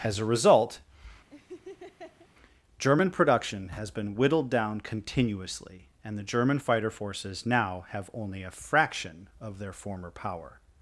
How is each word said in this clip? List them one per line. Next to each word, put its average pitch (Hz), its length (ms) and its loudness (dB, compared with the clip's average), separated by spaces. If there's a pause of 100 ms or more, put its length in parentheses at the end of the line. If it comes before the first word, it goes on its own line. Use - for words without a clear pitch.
As 107 140 0
a 110 80 -2
result, 117 540 6 (2000)
German 160 320 4
production 110 580 2
has 107 220 -8
been 101 240 -6
whittled 139 340 4
down 107 300 0
continuously, 98 1040 -4 (180)
and 107 140 -6
the 101 60 -8
German 123 340 2
fighter 113 320 2
forces 98 560 -8
now 101 460 0
have 101 240 -8
only 95 280 -8
a 92 80 -10
fraction - 760 0 (100)
of 107 200 -12
their 98 140 -8
former 92 360 -10
power. 85 500 -10 (240)